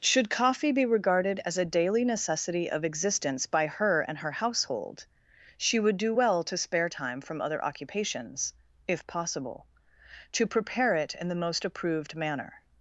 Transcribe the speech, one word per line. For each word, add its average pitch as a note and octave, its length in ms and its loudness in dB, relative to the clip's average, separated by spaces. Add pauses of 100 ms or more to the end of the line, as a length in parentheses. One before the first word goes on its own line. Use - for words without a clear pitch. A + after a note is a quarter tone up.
Should B3 280 4
coffee C4 400 2
be C4 160 4
regarded F#3+ 580 2
as F3 140 0
a F3 140 0
daily F#3+ 320 4
necessity F3 680 0
of D#3 120 -2
existence D#3 640 -2
by D#3 220 2
her F3 340 2
and D#3 160 -4
her D3+ 140 -4
household, D3 760 -4 (540)
she - 200 2
would G#3 180 4
do A3 180 0
well G#3+ 320 4
to F#3 120 -4
spare E3+ 320 0
time C3+ 320 -4
from D#3 220 -8
other D3+ 240 -2
occupations C#3+ 880 -6 (340)
(if F3 200 -2
possible) D#3+ 580 -6 (680)
to A#3 120 2
prepare A3+ 480 0
it D#3 220 0
in F3 140 -4
the F3 140 0
most E3+ 220 -2
approved D#3+ 500 -2
manner. D3+ 460 -4 (200)